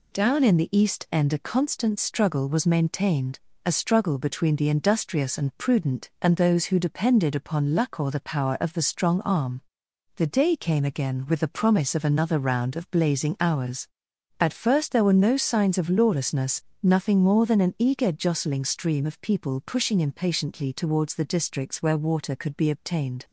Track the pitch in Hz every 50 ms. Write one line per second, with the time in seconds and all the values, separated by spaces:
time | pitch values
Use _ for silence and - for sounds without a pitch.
0 | _ _ _ 196 202 233 277 302 277 220 180 160 165 - - 202 208 202 - -
1 | - _ - 160 147 143 151 143 _ - - 247 294 285 - - - 220 208 -
2 | - - - - 214 185 156 139 135 139 151 160 - 170 170 170 165 160 - -
3 | 196 202 160 139 131 131 131 - _ - - - _ 180 165 - - - 226 226
4 | 208 175 143 127 143 143 - - 170 160 151 143 147 147 151 151 - 196 214 220
5 | - - - 156 139 131 - - 143 139 _ _ - - 254 220 160 143 127 117
6 | - - _ _ - 175 175 160 180 175 175 175 - - 190 180 175 170 _ -
7 | 190 247 254 220 175 147 139 143 _ - 160 147 143 143 151 185 247 - - -
8 | 147 139 135 143 _ - - 147 135 135 131 - - 160 - 170 151 - - -
9 | 190 170 170 185 - - 196 160 135 127 123 127 _ _ _ _ _ _ _ _
10 | _ _ _ - 170 147 - 262 294 359 339 - - 170 160 147 139 143 - -
11 | 139 135 131 127 131 139 165 151 160 147 _ - - 226 220 196 139 - - 156
12 | 151 147 147 151 160 160 165 147 131 135 127 123 123 127 127 165 175 _ - 170
13 | 165 151 143 131 - 147 - _ 175 170 160 139 127 123 127 - - _ _ _
14 | _ _ _ _ _ _ _ _ 170 160 - - - 233 269 302 302 - - 240
15 | 208 202 190 190 190 220 262 269 - - - 214 202 196 180 190 160 170 185 208
16 | 233 226 180 139 131 - - 135 131 131 - - - - - _ - 185 185 190
17 | - - 202 190 185 190 202 220 233 214 233 208 185 185 190 _ 233 254 269 -
18 | 262 196 156 - - 175 170 - - 156 139 135 135 - - - - 165 156 143
19 | 139 156 - _ - - 208 180 - 135 131 135 _ - - 254 - - 226 185
20 | 160 139 - - 185 180 160 - - 139 - - 143 135 131 - 170 156 156 156
21 | 156 147 - - 160 - - 170 - - - 139 135 135 - - - 156 156 151
22 | 151 160 165 156 - - 135 - - 151 143 - 165 151 151 - _ - 170 160
23 | 139 131 123 127 - _